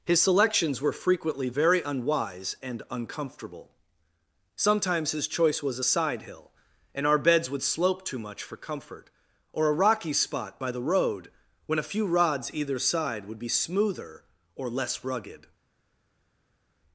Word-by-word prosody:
His 175 -1 +5
selections 185 - +4
were 145 - 0
frequently 160 -8 0
very 165 +7 +4
unwise 125 -9 -3
and 125 -4 -7
uncomfortable. 130 +3 -8 0.9
Sometimes 185 -6 +2
his 155 -1 -1
choice 155 -1 +2
was 135 -3 -3
a 130 - -2
side - - +2
hill, - - -16 0.4
and 140 +1 -2
our 150 0 +5
beds 165 -3 +4
would 140 -1 -4
slope 185 +3 +1
too 130 -9 -4
much 105 -2 -9
for - - -11
comfort, - - -10 0.4
or 155 0 +1
a 150 - +3
rocky 195 -1 +3
spot 110 -6 -1
by 130 -1 -3
the 125 -1 -4
road 140 - 0 0.3
when 155 0 -1
a 150 - -3
few 215 +1 -1
rods 170 -8 +1
either 145 -3 -3
side 130 -6 0
would 110 +1 -10
be 120 +2 -7
smoother 195 - -1 0.3
or 130 - -6
less 125 +1 -3
rugged. 125 -5 -7
150 Hz, 150 wpm, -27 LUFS, 130-175 Hz, 0.9 s, His